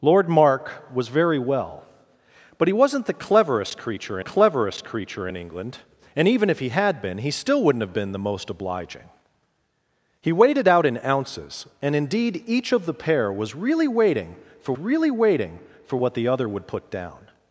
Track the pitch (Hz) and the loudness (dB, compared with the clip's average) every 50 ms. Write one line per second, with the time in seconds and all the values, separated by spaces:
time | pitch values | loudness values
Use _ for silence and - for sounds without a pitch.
0 | - 147 170 196 190 165 170 156 156 143 135 131 - - - - - - 131 127 | 6 6 6 6 4 4 6 6 6 6 6 2 -4 -12 -14 -16 -18 -6 -4 -4
1 | 123 113 127 151 170 170 156 139 120 127 139 127 98 82 78 - - - - _ | -4 0 0 2 2 2 2 0 0 0 -2 -2 -2 -6 -10 -18 -20 -20 -20 _
2 | _ _ _ _ _ _ _ - - _ _ _ 165 175 196 220 269 277 277 277 | _ _ _ _ _ _ _ -20 -20 _ _ _ 0 2 4 4 4 4 2 -2
3 | 220 - 175 - - - 196 220 208 156 127 107 95 - - - - 123 107 92 | -2 -4 -6 -6 -2 4 4 4 6 4 0 -2 -2 -4 -8 -10 -8 -8 -8 -8
4 | - - 104 92 95 - - 190 208 214 160 131 107 98 - - - - - 113 | -8 -8 -8 -8 -8 -2 4 4 4 4 4 0 -2 -2 -2 -8 -12 -8 -8 -8
5 | 95 - - 107 95 92 92 90 87 85 80 90 98 123 - - - _ _ _ | -8 -8 -8 -8 -8 -8 -8 -10 -12 -12 -10 -10 -10 -10 -12 -16 -20 _ _ _
6 | _ _ _ 143 160 190 254 233 214 196 160 - 135 127 113 180 202 202 175 120 | _ _ _ 0 2 2 4 2 2 0 0 -2 -4 -2 -2 0 0 0 -2 -2
7 | 101 95 90 101 120 147 143 - - 262 277 294 226 151 131 117 107 92 87 110 | -6 -8 -6 -4 -6 -6 -6 -4 -2 0 0 4 4 2 2 2 -2 -2 -2 -4
8 | 101 98 98 98 98 104 101 95 - - 95 85 98 92 90 92 85 - - - | -4 -4 -6 -4 -4 -4 -4 -6 -8 -12 -10 -8 -6 -6 -6 -6 -8 -10 -14 -20
9 | - - _ _ _ _ _ _ _ _ _ _ _ _ _ _ _ _ _ _ | -20 -20 _ _ _ _ _ _ _ _ _ _ _ _ _ _ _ _ _ _
10 | _ _ _ _ _ 156 165 170 226 277 294 277 240 185 175 175 160 139 117 120 | _ _ _ _ _ -2 4 6 4 6 4 4 4 4 4 6 4 2 0 -2
11 | - 131 135 135 131 - - - 73 71 - - - - _ _ - 143 147 147 | -2 0 0 -2 -2 -6 -10 -14 -14 -14 -16 -18 -18 -20 _ _ -4 -2 0 0
12 | 147 135 208 226 240 233 185 170 - 233 226 254 247 - 254 233 175 165 156 - | -2 0 -2 -2 -2 -2 -4 -6 -6 -2 -4 -2 0 0 -2 0 0 -4 -6 -4
13 | - 160 160 139 113 101 98 101 107 107 117 147 196 262 320 320 320 285 226 233 | -2 0 0 2 0 0 -2 -4 -6 -6 -8 -6 -2 -2 0 0 0 0 2 2
14 | 220 202 147 110 87 82 85 - - - - - - - 127 131 165 226 285 320 | 2 2 2 0 -4 -8 -14 -20 -20 -20 -20 -10 -6 -6 -6 -4 -2 -4 -2 0
15 | 320 302 254 220 233 214 180 131 104 - 156 - - - - - _ - 139 127 | 0 0 0 2 2 2 2 2 -2 -6 -8 -16 -20 -20 -20 -20 _ -6 -2 0
16 | 127 123 - 120 117 123 131 131 127 107 101 98 87 - - 104 - _ - 95 | 0 0 0 0 0 0 0 0 -2 -4 -4 -8 -8 -8 -10 -10 -8 _ -10 -10
17 | 90 87 - - 101 - _ _ _ _ | -10 -12 -16 -20 -20 -20 _ _ _ _